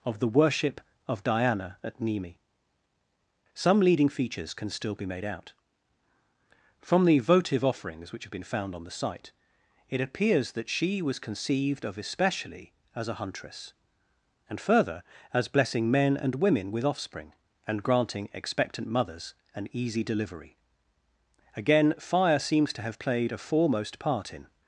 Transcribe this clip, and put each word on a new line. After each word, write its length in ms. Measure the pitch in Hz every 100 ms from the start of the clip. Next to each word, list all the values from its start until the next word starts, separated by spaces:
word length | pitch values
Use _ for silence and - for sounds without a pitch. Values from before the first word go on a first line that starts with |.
Of 160 | - 107
the 80 | 120
worship 540 | 120 156 151 143 - _ _ -
of 160 | 110
Diana 540 | - 110 123 104 92 -
at 180 | 113 -
Nemi 360 | 113 104 92 - _ _ _ _ _ _ _ _ _ _ _
some 280 | - 175 208
leading 260 | 180 160 143
features 460 | - 123 - 80
can 160 | - 107
still 260 | - 113
be 100 | 101
made 200 | 98 92
out. 260 | 104 87 - _ _ _ _ _ _ _ _ _ _ _ _ _
From 240 | - 175
the 140 | 180 147
votive 460 | 110 180 170 135
offerings 480 | 135 - 95 80 85
which 100 | 117
have 80 | -
been 140 | 95
found 280 | 92 113 98
on 120 | 87
the 60 | 85
site, 420 | - 123 90 - _ _ _ _ _ _
it 100 | 131
appears 540 | 131 - 214 170 117
that 160 | 117 113
she 320 | - 170 202
was 180 | 151 127
conceived 640 | 113 104 - 135 139 139
of 140 | 113 101
especially 760 | - - 190 - - 78 - _ _
as 140 | 120 113
a 60 |
huntress, 580 | 101 98 92 - - - _ _ _ _ _ _ _ _
and 100 | 104
further 440 | - 233 120 85 - - -
as 160 | 123 117
blessing 420 | 143 123 123 113
men 240 | 139 139
and 200 | 139 139
women 360 | 135 196 131 95
with 140 | 113
offspring, 480 | 139 135 - 80 78 _ _ _ -
and 160 | 107
granting 460 | 113 123 113 104 101
expectant 540 | 95 - - 135 - 110
mothers 480 | 120 101 82 - _ _
an 140 | - 101
easy 300 | 120 123 110
delivery. 520 | 107 110 104 82 76 _ _ _ _ _ _ _ _ _ _ -
Again, 360 | 107 151 151 160
fire 400 | - 175 185 143
seems 320 | - 151 147
to 80 | -
have 200 | 113 -
played 340 | - 120 117
a 60 | 113
foremost 600 | - 156 165 107 107 -
part 340 | 160 120 -
in 160 | 76 69 _